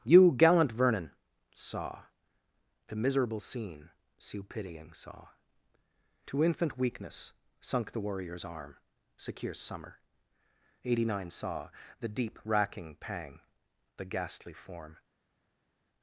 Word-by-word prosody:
You, 180 +7 +12
gallant 165 0 +7
Vernon! 110 - +2 0.4
saw - - -1 0.8
The 110 - -8
miserable 125 -1 +1
scene; 90 - -3 0.3
sue, 100 - -4
pitying, 85 -6 -10
saw. - - -10 1.0
To 140 +3 +1
infant 165 -3 +2
weakness 125 -1 -2 0.3
sunk 120 -4 -1
the 115 - -4
warrior's 95 -4 -4
arm; 75 -5 -10 0.4
secure - - -5
SUMMER. - - -4 0.8
Eighty 120 -2 +2
nine 100 -5 -2
Saw 85 - -2 0.3
the 115 - -3
deep 110 +1 -4
racking 105 -7 0
pang, - - -8 0.6
the - - -7
ghastly - - -3
form. 80 -4 -13
110 Hz, 110 wpm, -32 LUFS, 85-125 Hz, 1.0 s, You